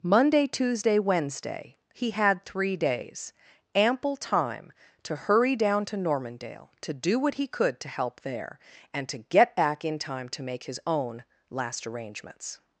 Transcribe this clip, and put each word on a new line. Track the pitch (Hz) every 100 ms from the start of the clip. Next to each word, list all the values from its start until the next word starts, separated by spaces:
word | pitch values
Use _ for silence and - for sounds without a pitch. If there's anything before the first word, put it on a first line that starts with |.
Monday | 175 208 285 294 277
Tuesday | - 254 233 226 208
Wednesday | 196 180 139 139 113 107 - _ _
he | - 240
had | 196 202 185
three | - 190 190
days | 180 151 123 - - - _ _ _ _
ample | 202 220 262 285
time | 277 - 190 127 107 - _ - _
to | -
hurry | 151 - 214 247
down | 254 208 202
to | 202 202
Normandale, | 180 139 123 120 117 107 - _
to | -
do | 143 165 240
what | 285
he | 277 277
could | - 185 123
to | 139
help | - 123 -
there, | 135 120 - - - - -
and | 143 139
to | 127
get | - 180 -
back | - 151 151
in | 160 151
time | - 131 123
to | -
make | 131 127
his | - 131 -
own | 160 123 117 - _ _
last | 131 123 -
arrangements. | 113 117 110 107 - - - - _ _